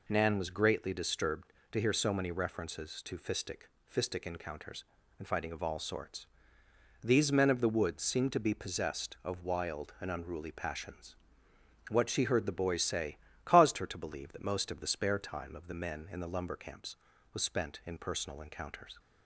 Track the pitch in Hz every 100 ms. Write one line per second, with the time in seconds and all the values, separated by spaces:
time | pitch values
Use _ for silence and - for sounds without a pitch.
0 | - 104 107 104 87 90 107 110 95 92
1 | 85 - 82 78 - _ _ 113 107 -
2 | 110 98 90 85 87 - 85 - 80 -
3 | - 87 - 95 - 78 - _ _ -
4 | - - - 85 - 76 - - - _
5 | _ _ 95 90 80 80 82 78 - 92
6 | - - - _ - - _ _ - -
7 | 113 127 147 139 139 127 117 110 92 80
8 | - 127 131 120 107 104 95 90 87 -
9 | - - 85 90 87 90 87 73 76 -
10 | 92 87 85 82 78 - 78 76 - -
11 | - - _ _ _ _ _ _ - 110
12 | - - 127 123 101 87 92 87 - 90
13 | 76 - - - - 175 156 - - 85
14 | 80 76 71 - 101 101 - 85 - -
15 | 101 101 - 73 67 76 87 85 85 78
16 | 85 90 87 90 87 - - 69 - -
17 | _ _ _ - - - 76 - - 85
18 | - 85 - 71 76 - 76 - - -
19 | _ _